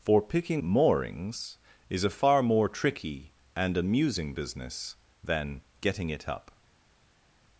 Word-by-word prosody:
For 105 Hz, 0 st, +7 dB
picking 165 Hz, +7 st, -1 dB
moorings 105 Hz, -5 st, +1 dB, 0.3 s
is 95 Hz, +1 st, -2 dB
a 100 Hz, -, +4 dB
far 140 Hz, +6 st, +5 dB
more 110 Hz, -3 st, +4 dB
tricky 75 Hz, -6 st, -3 dB, 0.2 s
and 90 Hz, 0 st, 0 dB
amusing 95 Hz, -, +1 dB
business 65 Hz, -1 st, -7 dB, 0.3 s
than 70 Hz, -4 st, -3 dB, 0.2 s
Getting 95 Hz, -4 st, -1 dB
It 75 Hz, -2 st, -6 dB
up. -, -, -9 dB
95 Hz, 120 wpm, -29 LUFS, 80-115 Hz, 0.3 s, For